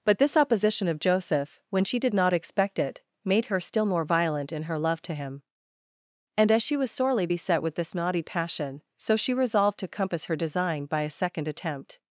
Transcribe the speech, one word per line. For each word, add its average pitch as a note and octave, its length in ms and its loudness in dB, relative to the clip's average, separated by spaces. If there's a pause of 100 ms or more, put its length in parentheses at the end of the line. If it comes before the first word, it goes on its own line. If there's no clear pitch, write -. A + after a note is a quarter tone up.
But G#3 140 4
this C#4+ 180 2
opposition G#3+ 520 2
of D#3 120 0
Joseph, F3+ 680 0
when F#3+ 140 2
she B3 160 0
did A#3 140 2
not F#3 200 4
expect F#3+ 460 0
it, C#3 240 -4 (200)
made G3+ 220 2
her F#3+ 140 -2
still G#3+ 260 0
more F3 200 0
violent D#3+ 460 0
in D#3 120 -4
her D#3+ 160 -4
love E3 240 0
to E3+ 100 -6
him; C#3 300 -8 (920)
and G#3+ 160 4
as A3+ 120 4
she - 120 0
was C4+ 140 0
sorely B3+ 380 0
beset E3+ 360 0
with D#3 140 -4
this E3+ 200 -4
naughty F3 280 -2
passion, D3+ 580 -6 (160)
so A3 200 0
she B3+ 180 -2
resolved A3 460 2
to F#3 80 -6
compass F#3 380 -4
her D#3+ 100 0
design D#3+ 480 -2
by D3+ 160 -2
a D3+ 100 -2
second D#3+ 380 -4
attempt. D3 500 -8 (180)